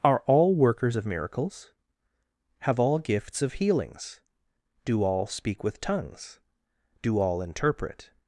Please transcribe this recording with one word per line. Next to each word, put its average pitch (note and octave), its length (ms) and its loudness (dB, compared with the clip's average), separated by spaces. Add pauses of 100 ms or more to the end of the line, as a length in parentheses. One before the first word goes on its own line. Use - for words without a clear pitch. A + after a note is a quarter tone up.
Are C#3 220 4
all E3 300 4
workers A#2+ 420 2
of G#2+ 100 -2
miracles? G2+ 680 -6 (880)
Have B2 180 0
all C#3 200 2
gifts A2+ 440 -2
of C3+ 120 -4
healings? - 640 -2 (640)
Do A2 180 2
all F#2+ 240 0
speak - 360 -6
with - 180 -4
tongues? - 580 -6 (640)
Do A2 160 2
all F2+ 220 0
interpret?" - 680 -4 (160)